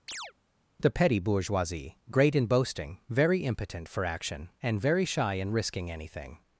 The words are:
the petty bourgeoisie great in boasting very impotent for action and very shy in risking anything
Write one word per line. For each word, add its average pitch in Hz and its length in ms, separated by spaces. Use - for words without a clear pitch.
the 143 60
petty 127 300
bourgeoisie 90 800
great 143 240
in 127 120
boasting 101 540
very 160 340
impotent 98 420
for - 160
action 82 460
and 107 180
very 170 240
shy 110 300
in 95 180
risking 98 380
anything 76 480